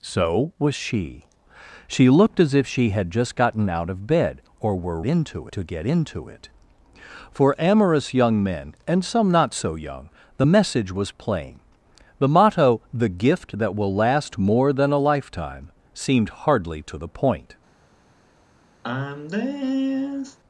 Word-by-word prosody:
So 125 Hz, -, -1 dB
was 145 Hz, 0 st, 0 dB
she. 90 Hz, -, -6 dB, 0.6 s
She 130 Hz, -1 st, +5 dB
looked 195 Hz, -, +5 dB
as 160 Hz, -7 st, +4 dB
if 140 Hz, -2 st, +4 dB
she 120 Hz, -3 st, 0 dB
had 100 Hz, -4 st, -3 dB
just 120 Hz, +3 st, -2 dB
gotten 110 Hz, -4 st, +1 dB
out 85 Hz, 0 st, -4 dB
of 95 Hz, +2 st, -9 dB
bed, 160 Hz, +2 st, +1 dB, 0.2 s
or 110 Hz, -3 st, -1 dB
were 85 Hz, -2 st, -6 dB
into 155 Hz, +1 st, -2 dB
to 100 Hz, -, -8 dB
get 85 Hz, 0 st, -9 dB
into 155 Hz, +2 st, -2 dB
it. -, -, -20 dB, 0.8 s
For 140 Hz, 0 st, +3 dB
amorous 170 Hz, -, +3 dB
young 115 Hz, -5 st, +3 dB
men, 75 Hz, -6 st, -6 dB
and 180 Hz, +3 st, +1 dB
some 220 Hz, -1 st, +1 dB
not 165 Hz, -3 st, +3 dB
so 80 Hz, -, -4 dB
young, 75 Hz, -5 st, -13 dB, 0.3 s
the 135 Hz, -, +3 dB
message 145 Hz, -, +3 dB
was 100 Hz, 0 st, -5 dB
plain. -, -, -7 dB, 0.6 s
The 135 Hz, -, +3 dB
motto, 155 Hz, -, +5 dB
"The 120 Hz, -2 st, 0 dB
Gift 120 Hz, -, -1 dB
That 110 Hz, -3 st, -2 dB
Will 100 Hz, -2 st, -2 dB
Last 125 Hz, +8 st, 0 dB
More 115 Hz, +8 st, +3 dB
Than 140 Hz, +1 st, +1 dB
a 140 Hz, -1 st, +2 dB
Lifetime", 85 Hz, -, -3 dB, 0.2 s
seemed 120 Hz, -7 st, 0 dB
hardly 85 Hz, -, -1 dB
to -, -, -13 dB
the -, -, -12 dB
point. -, -, -3 dB
120 Hz, 145 wpm, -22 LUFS, 95-150 Hz, 0.8 s, She